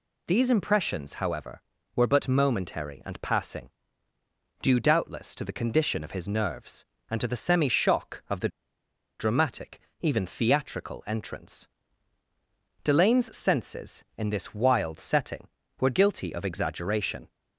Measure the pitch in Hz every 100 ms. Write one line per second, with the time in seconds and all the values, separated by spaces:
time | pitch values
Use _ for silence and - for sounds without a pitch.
0 | _ _ - 208 254 226 - 208 - 85
1 | 71 - 92 80 62 - _ _ _ -
2 | 120 143 131 131 139 110 90 - 73 71
3 | - 92 - 110 - 80 62 _ _ _
4 | _ _ _ _ _ _ 131 123 147 160
5 | - 78 - - 92 - 117 135 151 90
6 | 76 95 90 107 98 123 - - - _
7 | _ 113 120 117 - 175 139 - - -
8 | - - _ 92 92 _ _ _ _ _
9 | _ _ 113 120 156 - - - _ _
10 | 165 117 92 - 113 143 - 90 - 62
11 | - 110 - - - - - _ _ _
12 | _ _ _ _ _ _ _ _ - 147
13 | 196 254 233 - - 147 - - - -
14 | _ - 104 101 - 104 127 120 85 82
15 | - 151 - - - _ _ _ 131 127
16 | 202 - 87 - 95 85 80 - 87 110
17 | - 65 - _ _